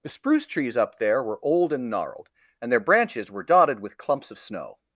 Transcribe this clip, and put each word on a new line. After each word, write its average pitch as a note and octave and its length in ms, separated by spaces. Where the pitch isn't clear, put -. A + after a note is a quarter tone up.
The D3+ 60
spruce D4+ 380
trees B2 300
up A2 200
there A2+ 240
were A2 220
old E3 280
and C3 160
gnarled, F2+ 420
and A#2+ 120
their A#2+ 80
branches D#3+ 500
were G2 140
dotted D3+ 380
with G2+ 160
clumps - 340
of G#2 80
snow. D#2 400